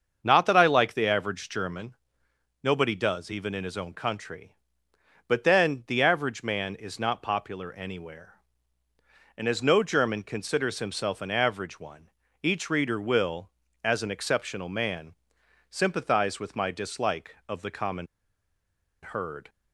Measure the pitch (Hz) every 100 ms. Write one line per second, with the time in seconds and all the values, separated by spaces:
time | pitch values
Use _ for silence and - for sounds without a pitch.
0 | _ _ 110 147 180 180 170 135 113 -
1 | 107 104 98 95 - 110 92 87 117 -
2 | _ _ _ _ _ _ 131 143 127 98
3 | 110 90 87 107 98 98 92 98 87 87
4 | 120 110 - - - _ _ _ _ _
5 | _ _ _ 120 165 190 165 135 117 123
6 | 147 170 143 113 117 104 98 98 107 90
7 | 113 117 - 104 - 95 90 98 95 92
8 | 82 78 - _ _ _ _ _ _ _
9 | _ _ _ - 113 117 131 190 196 156
10 | 120 107 - 110 - 147 131 - 107 -
11 | 107 92 95 110 123 101 90 - 76 73
12 | 82 _ _ _ 156 190 - 156 135 113
13 | 104 123 92 85 92 _ _ _ 110 117
14 | 107 98 - 127 - 101 90 101 113 87
15 | 80 _ _ _ _ _ _ - 190 175
16 | - 113 101 - 101 107 95 92 98 -
17 | 117 82 - - - 98 104 - 101 90
18 | 87 _ _ _ _ _ _ _ _ _
19 | - 113 87 73 - _ _